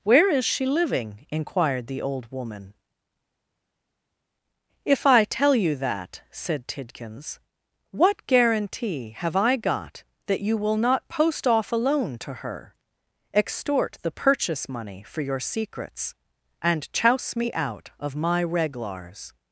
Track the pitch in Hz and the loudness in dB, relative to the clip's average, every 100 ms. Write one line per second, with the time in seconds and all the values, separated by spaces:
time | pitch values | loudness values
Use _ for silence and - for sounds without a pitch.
0 | 202 262 392 277 - - 262 294 330 151 | 6 6 6 2 0 -2 0 0 2 0
1 | 110 101 - 156 151 190 156 127 120 135 | -2 -10 -4 -4 -2 2 2 0 -4 -4
2 | 139 135 117 131 120 104 98 - _ _ | -2 -4 -6 -8 -6 -8 -12 -18 _ _
3 | _ _ _ _ _ _ _ _ _ _ | _ _ _ _ _ _ _ _ _ _
4 | _ _ _ _ _ _ _ _ - 277 | _ _ _ _ _ _ _ _ 2 4
5 | 277 247 214 - 285 262 175 139 131 101 | 6 6 4 2 4 4 2 0 -2 -2
6 | 90 - _ - - 151 - - 120 - | -6 -14 _ -10 -4 -4 -4 -10 -10 -10
7 | 113 110 156 - _ _ _ _ _ 196 | -12 -10 -12 -14 _ _ _ _ _ 2
8 | 370 415 - 254 240 220 208 - 226 151 | 2 2 2 4 4 2 -2 -4 -4 -4
9 | 110 - 170 180 226 262 196 123 78 - | -6 -4 0 2 2 2 0 -2 -4 -14
10 | _ _ - 202 202 220 214 214 233 262 | _ _ -4 -2 0 0 0 2 2 0
11 | _ - 320 - 254 226 - 233 247 294 | _ 0 0 2 2 2 2 0 2 0
12 | 185 120 - 127 127 87 57 _ _ _ | -2 -4 -8 -8 -8 -8 -12 _ _ _
13 | _ _ _ 202 - - - 285 - - | _ _ _ 0 0 -6 0 0 0 -2
14 | 165 - 269 269 - 151 - 123 110 95 | -6 2 2 2 0 -4 -4 -6 -8 -10
15 | - - 139 135 - 220 220 - 95 - | -8 -4 -2 -2 -2 -4 -4 -6 -10 -8
16 | - - _ _ _ _ 170 160 - - | -10 -12 _ _ _ _ -2 -2 -4 2
17 | 226 254 - 233 233 - 135 101 - _ | 2 2 -2 -4 -4 -2 -4 -6 -12 _
18 | 147 143 165 175 170 170 156 135 107 92 | -6 -2 0 0 0 0 0 -2 -6 -6
19 | 87 98 - _ _ | -10 -14 -18 _ _